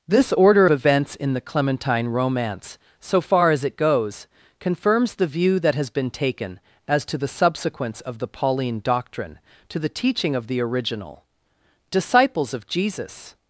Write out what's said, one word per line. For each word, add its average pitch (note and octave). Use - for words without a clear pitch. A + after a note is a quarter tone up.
This A3+
order G3
events C#3+
in C#3
the B2+
Clementine B2+
romance, A#2+
so -
far F3
as C#3
it C#3
goes, C3
confirms G#3+
the F#3
view F3+
that D#3
has C#3
been C3
taken A2+
as D3
to D3+
the C3
subsequence D3+
of A#2+
the A#2
Pauline C3
doctrine A#2
to E3+
the D3+
teaching G#3
of A#2
the B2
original" A#2
disciples F#3+
of A#2
Jesus." -